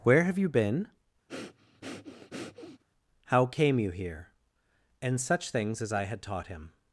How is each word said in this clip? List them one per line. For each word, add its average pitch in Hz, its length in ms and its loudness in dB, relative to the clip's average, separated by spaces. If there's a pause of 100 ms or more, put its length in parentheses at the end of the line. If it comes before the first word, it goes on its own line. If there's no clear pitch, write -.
Where 139 200 8
have 180 160 0
you 190 100 2
been? 127 380 2 (2500)
How 127 200 4
came 135 340 2
you 101 100 0
here?" 85 380 -10 (720)
and 127 180 0
such - 320 0
things 110 320 -2
as 110 120 -4
I 101 100 0
had 98 200 -6
taught 95 260 -6
him. 80 260 -14 (200)